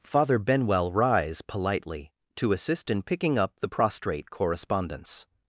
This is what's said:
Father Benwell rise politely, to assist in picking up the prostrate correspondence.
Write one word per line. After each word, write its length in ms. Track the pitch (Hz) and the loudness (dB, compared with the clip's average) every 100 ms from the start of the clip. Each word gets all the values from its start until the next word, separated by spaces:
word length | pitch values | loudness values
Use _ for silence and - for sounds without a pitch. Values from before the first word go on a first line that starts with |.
Father 360 | - 143 147 120 | 0 0 4 2
Benwell 520 | 101 135 117 92 87 | 2 2 4 2 2
rise 500 | 95 127 107 78 80 | 2 4 4 2 -6
politely, 680 | - 101 92 101 - 78 73 _ _ | -8 -4 -2 -2 -4 -10 -12 _ _
to 160 | - 117 | -4 0
assist 380 | 95 - 165 - | 2 0 -2 0
in 140 | 101 | -2
picking 340 | - 175 165 131 | -2 -2 0 2
up 220 | 95 _ | 0 _
the 80 | 101 | -6
prostrate 640 | - 107 - 101 76 - | 2 0 2 -4 -4 -8
correspondence. 960 | - 87 85 - 98 90 71 - - - _ | -4 -2 -2 -2 -2 -2 -8 -6 -6 -6 _